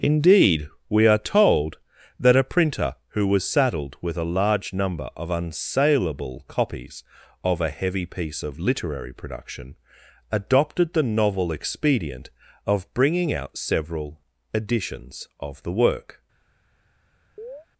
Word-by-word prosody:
Indeed 150 - +6 0.2
we 110 +1 +5
are 105 -1 +6
told 110 - +3 0.4
that 125 0 +7
a 135 - +6
printer 155 +2 0
who 105 -2 0
was 100 -1 +2
saddled 100 - 0
with 85 0 -4
a 85 0 -2
large 100 +1 0
number 95 -8 -3
of 85 +1 -8
unsaleable 85 - -1
copies - - -5 0.4
of 90 -1 0
a 80 - +1
heavy 90 +4 -3
piece 80 -3 -6
of 75 0 -7
literary 80 - -3
production 65 +2 -11 0.6
adopted 140 - +2
the 155 - +3
novel 105 - 0
expedient 80 - -2 0.3
of 100 -1 -1
bringing 160 +6 +2
out 70 -3 -6
several 75 -1 -3 0.3
editions 105 - -4
of 70 0 -10
the 85 - -5
work! 120 +5 0
95 Hz, 120 wpm, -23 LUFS, 80-125 Hz, 0.6 s, that